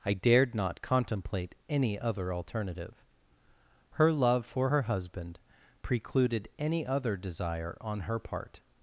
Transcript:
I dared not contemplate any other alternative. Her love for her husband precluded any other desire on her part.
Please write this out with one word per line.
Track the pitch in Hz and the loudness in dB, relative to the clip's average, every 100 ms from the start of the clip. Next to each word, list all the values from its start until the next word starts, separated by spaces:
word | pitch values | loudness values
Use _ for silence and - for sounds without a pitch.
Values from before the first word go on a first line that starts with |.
I | 101 | -2
dared | 98 120 123 131 | 2 6 6 4
not | 113 92 87 | 0 -2 -4
contemplate | - 131 120 104 - 98 90 - - | 0 0 0 -4 -4 -4 -6 -12 -4
any | 147 127 101 | 0 0 0
other | 120 98 92 | -4 -2 -2
alternative. | 87 85 113 101 87 82 - _ _ _ _ _ _ _ _ _ | -4 -4 -4 -4 -6 -10 -12 _ _ _ _ _ _ _ _ _
Her | - 160 | 2 4
love | 156 123 123 | 6 4 2
for | - 131 131 | 0 -2 2
her | 147 | 2
husband | 110 98 90 - 87 85 _ - - _ | 2 -2 -2 -8 -8 -12 _ -20 -20 _
precluded | - 123 - 135 127 117 98 - | -2 -2 2 2 2 0 -4 -6
any | 151 165 127 | -2 -2 0
other | 135 127 98 | -2 0 -2
desire | 95 82 87 82 82 - | -4 -4 -2 -2 -4 -6
on | 110 104 | -6 -6
her | 78 92 | -4 -4
part. | - 90 - - _ _ | -4 -8 -8 -16 _ _